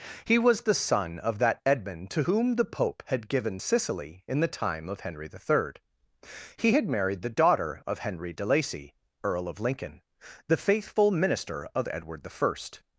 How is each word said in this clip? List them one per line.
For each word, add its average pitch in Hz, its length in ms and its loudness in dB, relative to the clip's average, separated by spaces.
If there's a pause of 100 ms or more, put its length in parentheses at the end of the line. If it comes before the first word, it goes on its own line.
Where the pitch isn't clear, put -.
(240)
He 233 140 4
was 233 220 4
the 214 120 2
son 87 460 0
of 107 180 -2
that 117 260 2
Edmund 98 460 0
to 156 140 -2
whom 220 340 2
the 233 80 0
pope - 440 -2
had 117 200 -2
given 107 320 0
Sicily 90 720 -2
in 135 120 0
the 165 140 0
time 82 360 -4
of 101 100 -6
Henry 78 260 -8
the - 120 -14
Third. 107 420 0 (800)
He 226 160 4
had 247 160 4
married 98 340 0
the 120 80 -2
daughter 113 560 2
of 104 140 -2
Henry 87 320 -6
de 101 120 -6
Lacy, 104 520 0 (260)
Earl 90 240 -2
of 85 140 -8
Lincoln, 107 420 -4 (460)
the - 80 6
faithful 214 560 2
minister 131 640 0
of 127 160 0
Edward 80 340 -8
I. 95 280 0 (440)